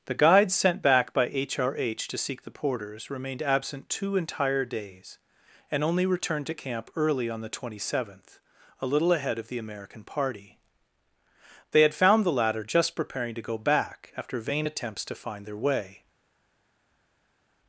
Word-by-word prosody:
The - - -3
guides 190 +5 +7
sent 185 -3 +3
back 130 -3 +5
by 125 - +3
H 135 +1 -3
R. 130 +2 0
H. 110 -2 -2
to - - -6
seek - - -3
the - - -14
porters 110 -5 -5
remained 135 +1 -5
absent 135 -1 -1
two 195 0 -2
entire 140 -7 0
days, 100 -5 -9 0.5
and 145 0 0
only 175 +4 +2
returned 165 -5 -1
to 160 - -4
camp 120 -6 -7
early 150 -7 +1
on 115 -1 -6
the 110 - -8
twenty 110 -3 -6
seventh, 100 -6 -5 0.4
a 130 - -3
little 150 +6 +3
ahead 140 -8 -1
of 115 - -7
the 125 - -5
American 105 -1 -11
party. 105 -9 -5 1.1
They 155 - +8
had 150 0 +5
found 195 +6 +6
the 175 - +3
latter 110 -5 +1
just 170 +9 +2
preparing 125 -7 -4
to 115 - -6
go 115 0 -5
back, 110 - 0
after 125 - -5
vain 145 +6 -1
attempts 120 -8 -4
to - - -6
find 105 -4 -9
their 105 0 -9
way. 105 -7 -2
135 Hz, 175 wpm, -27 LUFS, 110-155 Hz, 1.1 s, They